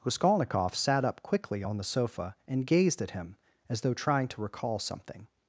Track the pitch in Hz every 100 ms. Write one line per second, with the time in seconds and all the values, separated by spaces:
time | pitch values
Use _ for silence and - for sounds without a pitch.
0 | 127 - 175 208 131 98 92 - - 139
1 | 127 - - 202 - 101 98 104 98 131
2 | 120 - 87 - - 131 131 165 185 -
3 | 104 92 85 98 _ _ - 120 131 120
4 | - 139 127 - 104 - 120 107 - 98
5 | - 92 107 _